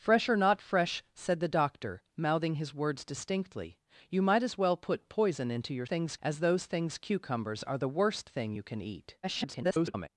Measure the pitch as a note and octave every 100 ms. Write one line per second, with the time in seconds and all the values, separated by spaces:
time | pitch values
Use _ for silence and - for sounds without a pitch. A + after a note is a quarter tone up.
0 | - A3+ - G#3+ F#3+ G3+ - F#3 F3 -
1 | _ - - F3 E3+ E3+ C#3+ - A2 F#2
2 | _ - D#3+ D#3+ E3 D3+ D3+ C#3+ D3+ C#3
3 | - C#3+ - F#3+ F#3 A2 E2 - _ -
4 | - F#3 F#3+ G#3+ A#3+ - F#3 F3 - F3
5 | _ - G#3+ D3 B2 A#2+ - C3 B2 E3+
6 | E3 - D3 D3+ E3+ F3+ - E3+ E3 -
7 | - G3 - A#2+ G#2+ G#2+ - C3+ C3+ D3+
8 | G#3 G3+ - - A2 G#2+ - A2+ G2 F2
9 | - - F#3 - C#3 - F3+ D#3+ E3+ G2+
10 | D#2+